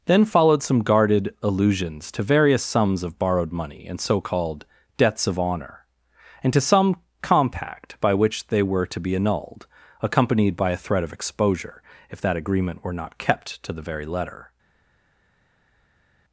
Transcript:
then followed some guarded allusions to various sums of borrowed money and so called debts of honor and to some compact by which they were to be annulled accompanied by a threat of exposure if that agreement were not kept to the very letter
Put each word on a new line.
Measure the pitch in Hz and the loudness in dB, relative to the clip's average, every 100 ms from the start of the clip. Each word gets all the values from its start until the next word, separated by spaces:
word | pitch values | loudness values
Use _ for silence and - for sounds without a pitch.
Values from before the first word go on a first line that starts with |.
then | - 190 | 4 4
followed | 214 175 160 151 | 6 6 4 2
some | - 127 | 2 0
guarded | 107 107 107 104 98 _ | 4 4 4 2 0 _
allusions | 104 95 101 95 87 78 - | -2 2 2 2 -4 -8 -10
to | - | -8
various | 104 147 147 127 | 0 4 4 2
sums | - 123 104 92 | 0 0 0 0
of | 87 - | -4 -4
borrowed | 92 90 82 | 0 0 -2
money | 85 78 82 - | -6 -8 -12 -14
and | - | -10
so | - 101 | -2 -2
called | - 90 82 76 - _ _ - | -2 -4 -4 -8 -16 _ _ 2
debts | 117 107 - | 2 2 -4
of | 87 | -2
honor | 90 87 67 - _ _ _ _ - - | -2 -4 -8 -18 _ _ _ _ -20 -4
and | 131 | 0
to | 135 | 0
some | - 196 196 180 _ _ | 4 4 4 -2 _ _
compact | - 170 131 - - - - - | 2 2 2 -4 -12 -14 -20 -2
by | 107 | 0
which | 98 107 - - | 2 0 0 -2
they | 107 | 0
were | 98 95 90 | 0 0 -2
to | - | -4
be | 90 92 | -4 0
annulled | 104 85 - - - _ - _ | 0 -2 -6 -18 -20 _ -20 _
accompanied | - - 123 110 101 | 0 0 2 4 2
by | 87 95 | 2 -2
a | 90 | -2
threat | - 95 | -2 -2
of | 82 | -2
exposure | - - - 104 90 - - _ - _ | -8 -12 0 0 0 -6 -18 _ -20 _
if | - | -6
that | 98 87 | -4 -2
agreement | 80 95 90 90 | -2 -2 -2 -6
were | 92 | -8
not | 87 82 _ | -8 -10 _
kept | - - - - | -4 -4 -6 -14
to | - | -10
the | 80 | -10
very | 76 78 76 | -8 -8 -6
letter | 90 85 - - _ _ _ _ _ _ _ _ _ _ _ _ _ _ _ _ _ _ | -6 -6 -10 -20 _ _ _ _ _ _ _ _ _ _ _ _ _ _ _ _ _ _